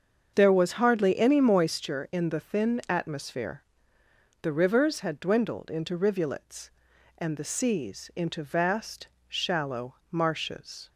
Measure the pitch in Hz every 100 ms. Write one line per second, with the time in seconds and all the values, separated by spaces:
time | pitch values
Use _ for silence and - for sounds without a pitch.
0 | _ _ _ - 202 190 175 - 240 233
1 | 196 - 240 294 254 190 165 - - 135
2 | 139 180 170 156 - 208 226 240 - 175
3 | - 143 - 127 101 - _ _ _ _
4 | _ _ _ _ 165 147 180 233 302 -
5 | 190 147 170 226 196 107 - 160 160 170
6 | 202 190 151 110 _ - - _ _ _
7 | _ _ 165 151 147 - 247 196 110 -
8 | - - 165 - 143 170 175 214 - -
9 | - _ _ - - 170 143 120 123 _
10 | _ 165 165 156 - - - - -